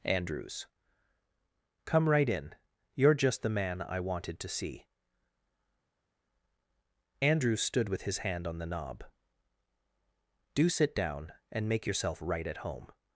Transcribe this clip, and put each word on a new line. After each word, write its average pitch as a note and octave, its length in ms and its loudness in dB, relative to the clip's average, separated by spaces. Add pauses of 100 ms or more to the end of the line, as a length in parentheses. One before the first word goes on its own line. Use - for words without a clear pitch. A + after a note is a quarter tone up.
"Andrews." D#2 640 -4 (1160)
"Come D#3+ 240 4
right D3 180 6
in... D#2+ 280 -2 (380)
You're C#3 200 6
just C3+ 280 2
the A#2 80 0
man F#2+ 320 0
I F#2 180 -4
wanted F2+ 420 -4
to F2+ 80 -6
see." C#2+ 360 -6 (2250)
Andrews C#3 400 4
stood A2+ 260 0
with F#2+ 140 -2
his - 160 -4
hand F2 300 -4
on E2 100 -4
the E2+ 80 -6
knob. D2+ 380 -6 (1500)
"Do E3 140 6
sit - 260 2
down D#2+ 380 -4 (180)
and G#2+ 180 -2
make A2 180 0
yourself F2+ 320 -2
right E2 280 -2
at D#2+ 100 -6
home." C2+ 340 -8 (240)